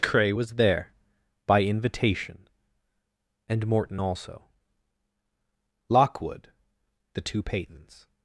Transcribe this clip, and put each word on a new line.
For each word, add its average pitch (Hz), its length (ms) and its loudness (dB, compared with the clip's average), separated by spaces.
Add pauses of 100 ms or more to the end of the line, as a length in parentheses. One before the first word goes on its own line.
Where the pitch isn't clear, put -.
Cray 104 320 2
was 113 200 -4
there, 107 420 0 (520)
by 101 160 4
invitation, 104 840 -2 (1000)
and 110 200 -2
Morton 104 340 0
also. - 460 -6 (1400)
Lockwood 117 640 2 (640)
the - 40 -6
two - 200 -6
Peytons. 85 680 -10 (160)